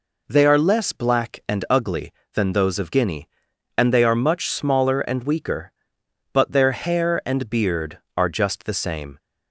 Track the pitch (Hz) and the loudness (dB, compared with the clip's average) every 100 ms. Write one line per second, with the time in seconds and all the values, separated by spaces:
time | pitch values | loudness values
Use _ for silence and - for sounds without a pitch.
0 | _ _ _ 135 147 147 165 226 - - | _ _ _ 4 6 4 4 0 -2 -4
1 | 120 120 113 - - 101 - 131 104 82 | 0 0 -2 -10 -6 -4 0 0 0 -4
2 | 73 _ _ - 98 98 95 92 85 131 | -6 _ _ -2 0 2 0 -2 -2 0
3 | 110 76 - _ _ _ _ - 123 123 | 0 -4 -12 _ _ _ _ 0 2 4
4 | 120 117 135 180 - - 143 135 131 135 | 2 2 0 -2 -6 -6 -2 0 0 -2
5 | - 127 127 156 - 78 87 _ _ _ | -2 -4 -2 -4 -4 -6 -8 _ _ _
6 | _ _ _ 135 - 139 131 127 175 175 | _ _ _ 0 2 2 2 0 -4 -2
7 | 170 170 - 131 117 117 101 85 78 - | -2 -4 -4 -4 -2 -2 0 -2 -4 -10
8 | _ - 90 80 101 - - 101 92 80 | _ -2 -2 0 -2 -2 -8 -6 -6 -6
9 | 73 69 _ _ _ | -8 -16 _ _ _